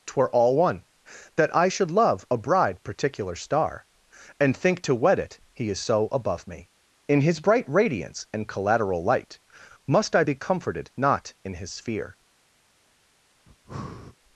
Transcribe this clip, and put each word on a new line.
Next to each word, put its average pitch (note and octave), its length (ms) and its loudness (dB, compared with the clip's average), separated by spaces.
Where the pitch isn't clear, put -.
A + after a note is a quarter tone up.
'Twere - 240 0
all B2 240 4
one D3 280 0
That D#3 200 2
I E3+ 140 4
should F#3 220 -2
love F3+ 400 2
a B2+ 40 2
bride A#2+ 460 0
particular G#2 540 -6
star, - 500 -4
And C3+ 180 2
think F3+ 240 0
to C#3 140 0
wed C#3+ 240 2
it, - 200 -10
he A2+ 180 -6
is F#2+ 80 -2
so A2 320 0
above G#2 380 -4
me. E2 220 -16
In C#3+ 100 6
his D#3+ 220 2
bright G#3 280 2
radiance D3+ 640 -2
and G#2+ 160 -6
collateral G2 560 0
light - 360 -2
Must F#3+ 280 0
I F3 80 4
be D3 140 0
comforted, G#2+ 600 -4
not C3 380 0
in F#2+ 100 -8
his E2+ 180 -12
sphere. - 440 -8